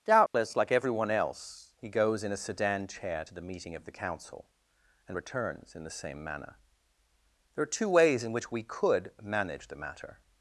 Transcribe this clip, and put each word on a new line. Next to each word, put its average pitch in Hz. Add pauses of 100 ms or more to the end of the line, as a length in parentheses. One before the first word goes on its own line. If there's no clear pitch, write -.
"Doubtless, 208
like 127
everyone 117
else, - (100)
he 113
goes 110
in 104
a 101
sedan 101
chair 82
to 87
the 87
meeting 87
of 78
the -
council, - (640)
and 92
returns 92
in 82
the 80
same 73
manner. 76 (1000)
There 143
are 143
two 214
ways 165
in 113
which 117
we 117
could 104 (100)
manage 104
the -
matter. - (220)